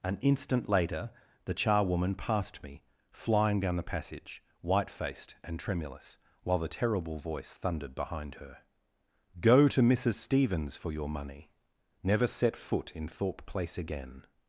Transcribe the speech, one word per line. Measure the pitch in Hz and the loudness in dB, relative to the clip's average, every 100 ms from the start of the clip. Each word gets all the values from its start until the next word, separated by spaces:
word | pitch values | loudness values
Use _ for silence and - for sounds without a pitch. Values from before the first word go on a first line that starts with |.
An | 95 98 | -2 2
instant | 139 139 - 127 - | 2 2 2 -2 2
later | 98 85 80 113 - _ _ | 2 2 -2 -6 -12 _ _
the | - | -6
charwoman | 90 110 104 95 87 90 95 | 0 4 4 4 2 2 -2
passed | - 110 - - | 0 -2 -2 -10
me, | 71 71 _ _ _ | -14 -14 _ _ _
flying | - - 107 107 101 | -8 2 4 4 2
down | 92 | 2
the | 87 - | 0 -2
passage, | 85 - 78 - - _ _ | -6 -6 -12 -14 -20 _ _
white | 87 98 98 | 0 0 0
faced | - 76 - - - | -6 -6 -6 -14 -14
and | - 82 | -8 -6
tremulous, | - 90 76 67 - - _ _ | -2 -2 -4 -10 -16 -20 _ _
while | 90 90 | -2 0
the | 82 | 0
terrible | - 120 101 82 78 | -2 0 0 -2 -6
voice | 80 76 - | -4 -6 -6
thundered | - 92 82 69 | -6 -4 -2 -6
behind | 65 71 80 73 - | -8 -6 -6 -8 -12
her. | 71 64 _ _ _ _ _ _ _ 87 | -16 -18 _ _ _ _ _ _ _ 2
"Go | 110 127 147 | 6 8 8
to | - | 6
Missus | 120 123 120 - | 6 6 2 0
Stevens | - 135 127 85 76 - | 2 2 2 0 -2 -4
for | 85 | -6
your | 76 76 | -4 -4
money! | 76 71 69 - _ _ _ _ _ | -4 -6 -12 -20 _ _ _ _ _
Never | 92 104 120 | 2 2 2
set | - 120 - | 2 0 0
foot | - 95 - - | -2 -2 -2 -8
in | 78 | -8
Thorpe | - 98 - - | -2 -4 -4 -8
Place | 98 87 - | -4 -4 -4
again!" | 82 73 65 65 - _ | -4 -6 -8 -16 -20 _